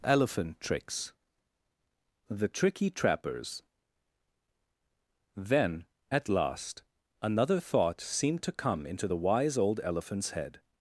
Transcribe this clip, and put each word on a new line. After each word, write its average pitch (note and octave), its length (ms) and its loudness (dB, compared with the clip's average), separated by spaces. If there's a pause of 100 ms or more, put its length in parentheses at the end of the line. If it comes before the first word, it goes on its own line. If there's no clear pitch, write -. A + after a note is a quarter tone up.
Elephant B2 560 2
Tricks - 540 -4 (1160)
the G#2 180 0
Tricky F#3+ 420 0
Trappers D2+ 720 0 (1700)
Then G2 520 0 (220)
at C#3 200 -2
last E2 540 0 (380)
another A2+ 380 2
thought F2+ 400 2
seemed D#3+ 440 -2
to F3+ 100 -6
come E2+ 340 -4
into F#2 220 -4
the F2+ 100 0
wise A#2+ 400 2
old G#2 260 2
elephant's F2 480 -4
head. C#2 280 -8 (220)